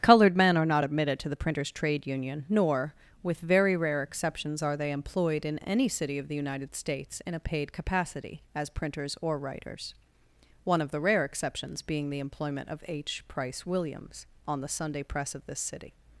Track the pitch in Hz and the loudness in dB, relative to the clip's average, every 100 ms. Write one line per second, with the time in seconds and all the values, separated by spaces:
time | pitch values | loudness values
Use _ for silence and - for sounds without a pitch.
0 | - 233 202 180 185 170 160 151 143 151 | 10 10 10 8 6 6 4 4 2 2
1 | 143 135 147 143 - 147 143 - 156 147 | 0 0 -4 -4 -2 -2 -6 -2 -2 0
2 | - 135 131 147 143 214 170 135 147 - | -2 -4 -4 -8 2 4 4 2 -2 -8
3 | - - 180 165 165 185 196 180 160 147 | -20 -8 -4 -4 4 6 6 2 2 0
4 | 139 - 165 - 151 151 151 147 147 143 | -4 -2 -4 -2 -6 -2 -2 0 -2 -4
5 | 143 190 170 156 156 151 - 208 254 - | -4 0 0 0 -2 -6 -2 0 2 0
6 | 143 143 147 147 143 139 139 - - 139 | -4 -4 -4 -4 -4 -6 -8 -8 -4 -6
7 | 139 - - 165 - 156 143 - - 185 | -6 -10 -8 -6 -4 -4 -4 -6 -2 0
8 | 170 143 - - - 151 147 - 156 147 | -2 -6 -10 -14 -10 -8 -6 -4 -6 -4
9 | 143 - 165 147 139 - - - - - | -8 -4 -4 -2 -4 -8 -12 -12 -14 -16
10 | _ _ _ _ _ - - 175 143 147 | _ _ _ _ _ -8 2 2 2 0
11 | 175 214 139 - 143 - 135 147 - 151 | 2 2 0 -4 -4 -4 -8 -10 -4 -4
12 | 143 143 139 - 147 139 - 156 - 151 | -2 -4 -6 -6 -4 -4 -6 -10 -8 -8
13 | - - - - 127 131 180 185 160 - | -6 -10 -8 -6 -6 -6 -2 -2 -2 -6
14 | - - - - - 143 143 - 156 143 | -14 -18 -20 -14 -6 -4 -4 -4 -4 -4
15 | 139 147 139 139 - 143 - - - _ | -4 -4 -4 -8 -10 -8 -8 -8 -16 _
16 | - - | -20 -20